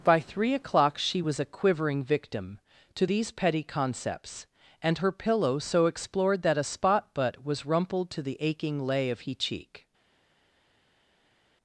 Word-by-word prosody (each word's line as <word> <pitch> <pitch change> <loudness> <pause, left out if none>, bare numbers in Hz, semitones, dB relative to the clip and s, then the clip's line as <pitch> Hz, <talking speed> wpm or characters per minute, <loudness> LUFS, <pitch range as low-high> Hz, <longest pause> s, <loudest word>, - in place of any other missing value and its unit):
By 165 -1 +8
three 215 - -1
o'clock 145 - +3
she 185 - +1
was 150 -4 -2
a 145 - -1
quivering 160 -8 +1
victim 110 -8 -3 0.3
to 185 - +2
these 210 +4 +1
petty 160 -4 +1
concepts, 135 -5 -5 0.4
and 165 0 +1
her 195 +1 +2
pillow 205 - +1
so 170 +3 +3
explored 190 +2 0
that 155 -3 +3
a 145 - +2
spot 195 +8 +2
but 130 -1 -2
was 145 -2 -4
rumpled 180 +3 0
to 160 - -5
the 135 -2 -6
aching 155 -1 -2
lay 135 -1 0
of 120 - -4
he 135 - -6
cheek. - - -5
155 Hz, 155 wpm, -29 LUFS, 140-185 Hz, 0.4 s, By